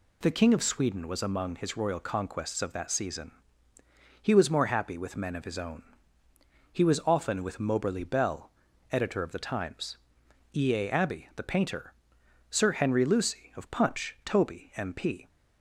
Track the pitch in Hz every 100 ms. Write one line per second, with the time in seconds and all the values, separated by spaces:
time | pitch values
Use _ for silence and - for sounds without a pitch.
0 | _ _ 165 156 226 220 - - 127 95
1 | 82 92 101 95 92 87 101 - 107 87
2 | - 107 98 - 80 - 92 87 82 -
3 | 95 82 80 _ _ _ _ _ _ _
4 | - _ - 208 147 156 120 117 101 87
5 | 90 - 92 87 82 82 85 80 - _
6 | _ _ _ _ _ _ _ - 170 147
7 | - 165 - 95 90 - 107 107 101 92
8 | 87 131 117 76 - _ _ _ _ 131
9 | 120 101 85 90 - 120 82 - - -
10 | _ _ _ _ _ 156 135 113 101 135
11 | 175 82 - - - 185 190 82 - _
12 | _ _ _ _ _ - 214 - 139 127
13 | 127 233 202 - - - - - 233 -
14 | - - - 208 170 - - - 95 87
15 | 170 90 - _ _ _